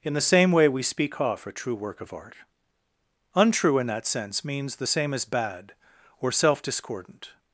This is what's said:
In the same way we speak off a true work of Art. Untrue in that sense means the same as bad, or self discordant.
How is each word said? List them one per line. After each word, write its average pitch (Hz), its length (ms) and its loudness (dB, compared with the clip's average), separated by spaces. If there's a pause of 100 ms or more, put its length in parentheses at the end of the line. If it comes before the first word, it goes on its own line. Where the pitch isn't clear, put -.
In 147 100 -4
the 147 80 0
same 185 300 6
way 165 160 6
we 135 140 0
speak 147 400 -4
off 113 240 -2
a 101 60 -10
true 123 240 -6
work 101 260 -10
of 110 120 -12
Art. 85 220 -14 (1000)
Untrue 185 420 4
in 123 100 0
that 113 200 -6
sense 104 360 -6
means 139 320 -8
the 127 120 -6
same 147 260 -2
as 131 120 -4
bad, 101 500 -6 (460)
or 127 120 -2
self 151 300 2
discordant. - 680 -10 (240)